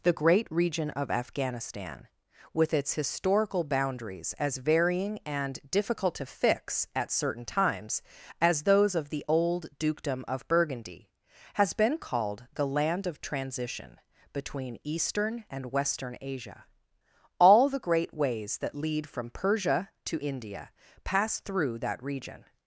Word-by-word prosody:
The 175 - +5
great 170 +8 +4
region 165 -2 0
of 140 -2 -4
Afghanistan, 120 - -4 0.5
with 160 0 +3
its 145 -2 +1
historical 190 +5 +1
boundaries 125 - -2
as 145 -3 0
varying 180 +9 +2
and 140 -3 -3
difficult 200 -1 0
to 140 - -5
fix 135 - +1
at - - -1
certain 120 +1 0
times 185 - 0 0.4
as 170 -3 +4
those 200 0 +5
of 155 -3 -1
the 150 -1 -4
old 170 +2 +2
Dukedom 145 -4 -2
of 130 0 -5
Burgundy, 135 - 0 0.5
has 200 -4 +3
been 230 +9 +3
called 115 - -3
the 145 -1 0
land 160 +7 0
of 160 - -6
transition 125 - -5 0.4
between 135 -4 -6
Eastern 210 +9 -1
and 130 -2 -8
Western 135 -2 -1
Asia. 130 -6 -9 0.7
All 205 +9 +11
the 275 -1 -2
great 170 -5 0
ways 120 -9 -1
that - - -4
lead 155 0 -3
from 120 -1 -7
Persia 195 -2 +1 0.2
to 160 - -2
India 125 -8 -6 0.3
pass 200 +3 +1
through 155 - -2
that - - -3
region. 140 -2 -7
150 Hz, 140 wpm, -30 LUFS, 130-175 Hz, 0.7 s, All